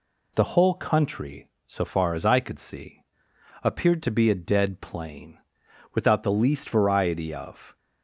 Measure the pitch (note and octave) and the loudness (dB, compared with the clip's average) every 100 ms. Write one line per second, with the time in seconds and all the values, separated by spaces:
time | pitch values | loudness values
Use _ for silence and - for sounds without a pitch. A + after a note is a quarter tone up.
0 | _ _ _ - G#2 - F#3 F3 - D#3 | _ _ _ -2 2 4 2 0 0 0
1 | D3 - C#2+ C#2 - _ _ - - G2 | 0 -4 -10 -12 -18 _ _ -6 -2 0
2 | F2 E2+ G2+ B2+ - D#2 - C#2 - _ | 0 0 2 2 0 -10 -10 -10 -14 _
3 | _ _ _ _ _ - A2+ - E3+ E3+ | _ _ _ _ _ -4 -4 0 0 0
4 | B2+ A2 A2+ F#2+ F2 G2+ G2 F#2 - E2+ | 0 2 2 2 0 2 2 -4 -10 -10
5 | D#2+ D2 D2+ - _ _ _ - - - | -10 -12 -18 -20 _ _ _ -20 -6 0
6 | B2 G#2+ G#2 G#2 B2 D3 - A2+ G2+ G2 | 2 2 2 2 2 0 0 2 2 2
7 | F#2 E2+ D#2+ C#2+ C#2+ - - _ _ _ | 0 -2 -6 -8 -10 -16 -20 _ _ _